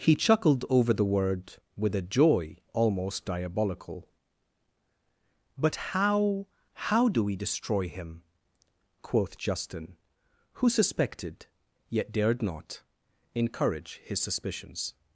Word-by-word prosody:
He 160 - +6
chuckled 165 - +4
over 120 -3 +4
the 105 - +2
word 95 -2 -1 0.2
with 105 -1 0
a 100 - 0
joy 95 - +3 0.2
almost 100 -4 0
diabolical. 90 +1 -4 1.5
"But 155 +3 +1 0.2
how 200 0 +2 0.3
how 230 +4 +3
do 190 - +2
we 100 -1 -2
destroy 100 0 -2
him?" 85 -2 -11 0.8
quoth - - -1
Justin, 80 +2 -5 0.6
who 245 -2 +3
suspected 220 -4 0 0.4
yet - - -2
dared 115 +3 +1
not 90 -8 -6 0.5
encourage 115 0 -2
his - - -2
suspicions. - - -4
105 Hz, 105 wpm, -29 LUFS, 95-155 Hz, 1.5 s, He